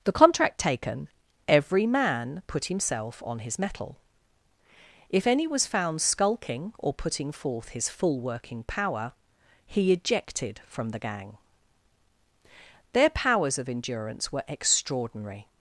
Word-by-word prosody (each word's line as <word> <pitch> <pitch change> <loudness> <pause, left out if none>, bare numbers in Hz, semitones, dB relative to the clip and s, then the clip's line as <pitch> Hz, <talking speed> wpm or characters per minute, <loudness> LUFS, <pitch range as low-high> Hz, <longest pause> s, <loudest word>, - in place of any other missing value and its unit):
The 195 - +2
contract 320 - +7
taken, - - -2 0.4
every 165 +8 +5
man 185 - 0
put - - -3
himself 125 - -3
on 115 0 -6
his 115 +5 -6
mettle; 195 +1 -6 1.1
if 190 0 +2
any 260 +7 +4
was 280 -4 +3
found 170 -7 -1
skulking, 200 - +1
or 145 - -2
putting 150 -1 -4
forth 120 -7 -7
his 120 - -2
full 155 -9 -1
working 120 -1 -8
power, 200 - -3 0.5
he 195 -3 +2
ejected 180 -1 -1
from 115 - -6
the 115 - -7
gang. 105 -1 -9 1.6
Their 280 +6 +7
powers 230 - +2
of 135 -1 -6
endurance 120 -3 -5
were - - -4
extraordinary. 110 -5 0
145 Hz, 125 wpm, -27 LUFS, -, 1.6 s, contract